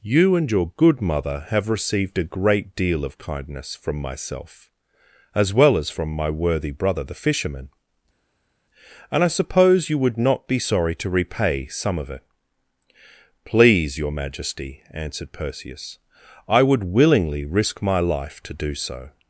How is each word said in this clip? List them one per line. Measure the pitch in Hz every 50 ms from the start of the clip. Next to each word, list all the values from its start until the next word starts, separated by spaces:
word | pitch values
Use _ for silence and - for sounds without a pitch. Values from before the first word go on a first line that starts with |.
| -
You | 101 120 156 180 190 185
and | 175 160 117
your | 110 98 87 82 _
good | - 156 170 151 120
mother | 107 85 78 73 71 73 69 73 78 -
have | 110 107 101 107
received | 110 104 - - - 101 98 90 _
a | 95 85 80 -
great | 92 92 104 104 104 - - _
deal | - 92 90 85 76 71
of | 69 - _
kindness | - - 76 71 69 73 71 69 - - -
from | - - 82 76 73
myself, | 71 67 65 - - - - 64 78 - - - _ _ _ _ _ _ _ _ _ _ _ _ _ _ _
as | 104 104 95 98
well | 117 143 147 113
as | 82 76 -
from | - - 80
my | 78 78 78 78 78
worthy | 78 78 85 85 82 78 73 76
brother | 71 - 95 95 90 80 67
the | 64 -
fisherman, | - - 151 147 - - 82 69 67 67 69 _ _ _ _ _ _ _ _ _ _ _ _ _ _ _ _ _ _ _ _ _ _ - - - - - _
and | - 160
I | 175 170
suppose | - - 170 _ - 185 185 185 185 185 156 -
you | 151 143
would | 131 127 110
not | 113 120 131 131 - _ -
be | 131 120
sorry | - - 110 92 85 82 82
to | - - 98
repay | 90 92 87 _ - - 110 87 71 67 65 -
some | - - - 104 92 82
of | 69 69
it." | 67 65 _ _ _ _ _ _ _ _ _ _ _ _ _ _ _ _ - - - - _ _ _ _ _
"Please, | - - 110 120 120 107 90 78 73 69 76
Your | 76 73
Majesty," | 73 73 71 71 69 - - - - - 69 67 69 _ _ _
answered | - 80 78 76 - - 80 - -
Perseus, | - 78 69 69 - - 65 65 - - - - _ _ _ _ _ _ - - - _ -
"I | 104 123
would | 135 135 139 117 98
willingly | 90 90 113 147 165 156 110 85 78 73 73 71
risk | 73 82 101 110 - - -
my | 104 98 95 90
life | 87 85 80 71 69 - - - _
to | - 78
do | 73 78 76 71
so." | - - - 67 64 65 69 _ _ _